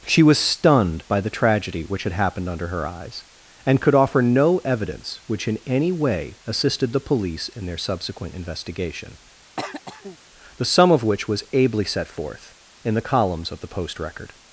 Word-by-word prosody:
She 165 - +6
was 150 -1 +8
stunned 110 - +4
by 100 -1 +1
the 110 - -4
tragedy 105 -7 0
which 100 +2 -6
had 105 - -4
happened 95 -1 -2
under 85 -1 -6
her 85 -3 -5
eyes - - -12 0.4
and 135 0 +4
could 150 +1 +4
offer 135 0 +5
no 135 +9 +4
evidence 125 - -4
which - - -4
in 110 0 -2
any 140 +7 +1
way 150 -8 -2
assisted 130 +2 0
the 140 - +2
police 100 - -3
in 90 - -11
their 85 -1 -8
subsequent - - -6
investigation, 85 -3 -9 1.4
the 125 - -3
sum 180 +6 +7
of 145 -9 +5
which 105 0 -1
was 105 -1 -2
ably 125 -6 +2
set - - -3
forth - - -11 0.3
in 110 - -1
the 115 - 0
columns 90 -6 0
of - - -12
the - - -11
Post - - -7
Record. - - -10
110 Hz, 180 wpm, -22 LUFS, 95-135 Hz, 1.4 s, was